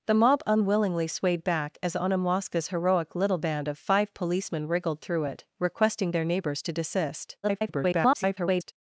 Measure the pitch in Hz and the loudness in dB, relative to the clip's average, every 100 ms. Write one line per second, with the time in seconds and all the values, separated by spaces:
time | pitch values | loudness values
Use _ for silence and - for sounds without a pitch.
0 | - 220 233 277 - 214 196 208 202 170 | 2 4 6 4 2 2 2 2 2 0
1 | 165 - 185 175 180 165 151 - 175 165 | -2 -2 0 0 0 -2 -4 -6 -4 -2
2 | 185 190 180 185 - 170 - 175 180 185 | 0 0 2 0 -2 -4 -2 -2 2 2
3 | 160 175 196 180 160 151 147 147 - 196 | 0 -2 0 0 0 -2 -4 -6 0 2
4 | 208 - 170 180 - 156 151 175 170 151 | 0 -4 -2 -2 -2 -4 -2 -2 -2 -6
5 | - 170 147 - _ _ 175 - 220 - | -2 -2 -2 -6 _ _ -4 2 0 2
6 | 180 170 160 180 165 - - 165 160 196 | -2 0 0 0 -2 -4 -6 -6 -4 -2
7 | 156 156 - - 208 202 220 139 180 170 | -2 -6 -16 -4 -2 -2 -2 0 0 4
8 | 240 285 196 190 180 185 - _ | 2 2 0 0 0 0 -2 _